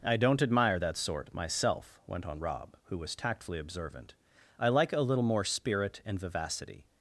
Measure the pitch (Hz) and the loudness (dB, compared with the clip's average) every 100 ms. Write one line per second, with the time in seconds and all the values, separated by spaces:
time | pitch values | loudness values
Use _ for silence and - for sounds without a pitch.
0 | - 117 123 139 139 120 117 90 85 78 | 2 4 6 6 4 6 4 4 0 -2
1 | - 76 - 85 82 - 120 - - - | -4 -4 -6 -6 -4 0 0 0 -6 -20
2 | - 90 85 76 82 67 58 - _ 90 | -8 -6 -6 -4 -4 -4 -8 -20 _ -8
3 | 78 - 120 110 - 85 76 90 80 67 | -6 -6 -4 -4 -6 -8 -6 -8 -8 -10
4 | - _ _ _ _ - 120 135 160 151 | -18 _ _ _ _ -2 2 4 2 0
5 | 131 127 120 110 98 - 127 101 101 - | 2 2 4 2 0 -2 0 0 0 -4
6 | - 95 90 82 80 - - 98 - _ | -6 -6 -4 -4 -4 -6 -10 -16 -20 _